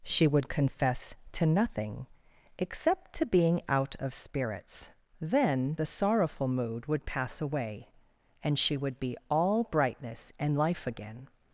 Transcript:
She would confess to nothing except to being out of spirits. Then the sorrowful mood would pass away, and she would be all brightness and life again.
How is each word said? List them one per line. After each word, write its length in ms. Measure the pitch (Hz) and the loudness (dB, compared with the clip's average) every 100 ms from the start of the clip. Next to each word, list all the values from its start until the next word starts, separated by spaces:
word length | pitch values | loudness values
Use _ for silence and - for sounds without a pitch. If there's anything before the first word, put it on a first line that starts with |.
She 240 | - - 156 | -2 4 4
would 220 | 143 135 | 4 2
confess 640 | - 139 - 131 123 - - - | 0 0 2 0 0 -6 -14 -14
to 120 | - | 0
nothing 600 | 160 165 233 - 107 113 131 - _ _ _ - | 2 4 2 -2 -6 -8 -12 -16 _ _ _ -8
except 560 | 180 - 311 370 - | -6 0 0 0 -4
to 120 | - | -4
being 360 | 262 180 165 175 - | 2 4 4 2 2
out 280 | 135 135 - | 0 0 -4
of 140 | 135 | -6
spirits. 760 | - - 139 120 98 - - - _ _ - | -6 -6 -4 -2 -4 -10 -12 -14 _ _ -10
Then 560 | 160 262 233 131 131 156 | 0 2 2 2 0 -2
the 80 | |
sorrowful 640 | 156 - 202 226 165 - 131 | -4 0 2 2 0 0 -2
mood 400 | 127 117 117 147 | 0 -2 -4 -2
would 180 | 151 | -4
pass 360 | - 139 127 - | -2 -4 -4 -4
away, 460 | 147 147 113 104 - - _ _ _ _ | -4 -2 -4 -8 -14 -20 _ _ _ _
and 140 | 151 143 | 0 2
she 200 | - 143 | 2 0
would 220 | 139 131 | -2 -4
be 180 | 127 - _ | -6 -6 _
all 400 | 151 180 220 233 | 2 4 2 2
brightness 640 | 156 131 - 120 117 - - | 2 2 -2 -12 -10 -14 -4
and 180 | 147 143 | 0 2
life 300 | 160 175 - | 2 0 -4
again. 420 | 113 104 117 135 _ _ | -6 -12 -14 -18 _ _